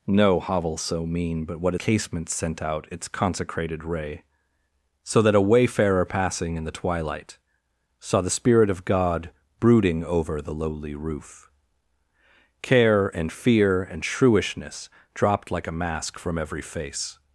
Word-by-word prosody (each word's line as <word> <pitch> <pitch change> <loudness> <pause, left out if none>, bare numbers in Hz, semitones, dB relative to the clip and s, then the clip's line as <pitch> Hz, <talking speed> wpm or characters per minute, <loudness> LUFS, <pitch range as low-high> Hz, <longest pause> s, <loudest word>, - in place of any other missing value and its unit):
No 100 -3 +5
hovel 85 -2 -3
so 80 +1 -3
mean 85 -1 -4
but 85 0 -9
what 90 +1 0
casement 90 -4 -2
sent 80 +1 -4
out 75 0 -4
its - - -9
consecrated 80 -1 -4
ray, 80 -3 -7 0.8
so 115 - +3
that 110 -1 +5
a 100 - +7
wayfarer 105 -4 +4
passing 90 -2 -3
in 80 - -6
the 80 - -7
twilight 85 -5 -5 0.6
saw - - 0
the 90 -1 -3
spirit 115 +1 +5
of 90 -1 -5
God 90 -3 0 0.3
brooding 100 -8 +5
over 80 -3 -2
the 75 - -9
lowly 75 -1 -6
roof. 75 0 -10 1.1
Care 110 -6 +5
and 80 -4 -5
fear 100 -6 +3
and 90 -5 -10
shrewishness - - +1 0.2
dropped 100 0 0
like - - -4
a - - -5
mask 80 -1 -5
from 85 -1 -5
every 80 -1 -6
face. 70 - -7
85 Hz, 145 wpm, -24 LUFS, 80-100 Hz, 1.1 s, a